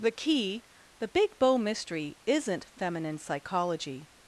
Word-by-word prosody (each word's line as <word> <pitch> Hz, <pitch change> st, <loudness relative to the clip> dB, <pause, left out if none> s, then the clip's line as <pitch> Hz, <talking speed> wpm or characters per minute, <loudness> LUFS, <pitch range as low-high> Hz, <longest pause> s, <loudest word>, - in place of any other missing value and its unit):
The 230 Hz, -, +5 dB
key 230 Hz, -4 st, +1 dB, 0.3 s
the 225 Hz, -, -4 dB
Big 405 Hz, -, +3 dB
Bow 260 Hz, 0 st, +6 dB
Mystery 170 Hz, -9 st, -3 dB
isn't 250 Hz, -, +1 dB
feminine 165 Hz, -4 st, -3 dB
psychology. 155 Hz, -2 st, -3 dB
190 Hz, 125 wpm, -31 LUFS, 160-235 Hz, 0.3 s, Bow